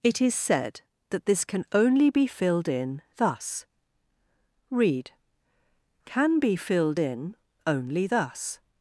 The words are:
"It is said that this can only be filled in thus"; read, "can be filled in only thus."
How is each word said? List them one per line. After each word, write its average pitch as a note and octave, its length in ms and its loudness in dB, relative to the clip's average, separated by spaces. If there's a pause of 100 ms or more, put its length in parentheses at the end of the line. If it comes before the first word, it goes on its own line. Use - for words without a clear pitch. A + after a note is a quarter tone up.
"It A#3 180 2
is B3+ 120 2
said B2+ 480 -2 (300)
that D#3 140 -6
this G3+ 200 2
can F#3+ 260 -6
only B3+ 380 4
be C#4 160 2
filled F3 420 -2
in C3 340 -4 (160)
thus"; - 480 -4 (1040)
read, F#3+ 420 0 (920)
"can D#4 340 2
be A#3+ 160 2
filled E3 440 0
in C#3+ 380 -4 (320)
only D3 400 -2
thus." F#3+ 540 -4 (220)